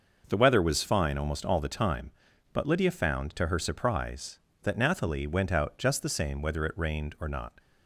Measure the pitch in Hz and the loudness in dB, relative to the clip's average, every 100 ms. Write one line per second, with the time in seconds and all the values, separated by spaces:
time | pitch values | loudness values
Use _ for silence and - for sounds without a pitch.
0 | _ _ - 101 131 120 85 73 - 104 | _ _ -4 6 8 8 4 0 2 2
1 | 78 71 73 73 - 87 73 - 107 65 | 2 0 -2 -4 0 0 0 -2 -2 -2
2 | - _ _ _ _ - 143 175 185 - | -8 _ _ _ _ -4 0 2 0 0
3 | 85 67 73 - 85 87 - 78 123 92 | -2 0 -4 -2 -2 0 -2 -2 -2 -2
4 | 60 60 - - _ _ - 98 131 185 | -4 -10 -14 -16 _ _ -4 0 0 0
5 | 92 69 73 87 95 85 73 - 127 139 | -2 -2 -2 -2 2 0 0 -2 -2 -2
6 | 151 - 76 69 76 78 78 - 80 78 | -4 -4 -2 -2 -4 -2 -4 -2 -4 -2
7 | 76 - 78 69 57 _ _ _ | -6 -8 -6 -6 -8 _ _ _